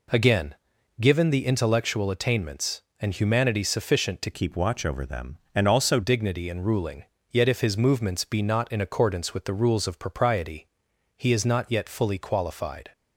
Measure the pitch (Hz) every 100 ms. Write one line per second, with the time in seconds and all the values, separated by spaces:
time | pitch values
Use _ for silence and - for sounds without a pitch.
0 | _ 120 123 107 73 - _ _ _ -
1 | 120 147 165 139 127 127 117 113 - 110
2 | 98 92 - 117 78 69 - - _ _
3 | 104 92 104 117 131 104 98 113 - 143
4 | - 90 - - 85 87 92 123 82 67
5 | 67 62 64 73 _ 101 101 120 - 131
6 | 98 123 107 87 87 87 95 107 80 69
7 | - _ _ 120 120 120 113 101 127 135
8 | 104 92 - 110 104 110 117 110 95 -
9 | 113 92 - 92 - 98 120 110 95 -
10 | - - 123 107 80 78 _ _ _ _
11 | _ _ 127 113 120 120 120 110 - -
12 | 110 98 - 104 85 - 78 69 - _
13 | _